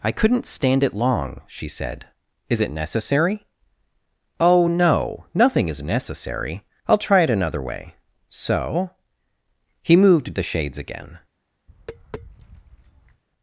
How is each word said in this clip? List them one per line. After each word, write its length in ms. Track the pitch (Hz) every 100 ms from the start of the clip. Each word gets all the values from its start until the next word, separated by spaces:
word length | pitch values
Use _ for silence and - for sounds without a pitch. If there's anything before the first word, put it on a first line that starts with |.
"I 80 | 98
couldn't 340 | - 220 240
stand 380 | - - 127 135
it 100 | 131
long," 480 | 104 123 107 67 62
she 220 | - - 76
said. 400 | - 64 60 - _ _ _ _
"Is 100 | 117
it 120 | 85
necessary?" 760 | 78 78 117 - 139 170 208 _ _ _ _ _ _ _ _ _ _
"Oh, 280 | 170 180 175
no. 600 | 170 175 95 58 50 -
Nothing 340 | 175 254 147 87
is 160 | 71
necessary. 800 | 73 117 - 82 - 57 60 92 _ _ -
I'll 100 | 208
try 240 | - 196
it 80 | 160
another 320 | 104 85 71
way. 340 | 64 50 50 _ _ _ _
So." 640 | - - 92 67 143 185 _ _ _ _ _ _ _ _ _
He 140 | - 170
moved 380 | 196 165 120
the 100 | 85
shades 340 | 90 85 71 71
again. 420 | - - - 82 _ _ _ _ _ - - - - - - - - - - - _ _ _ _ _ _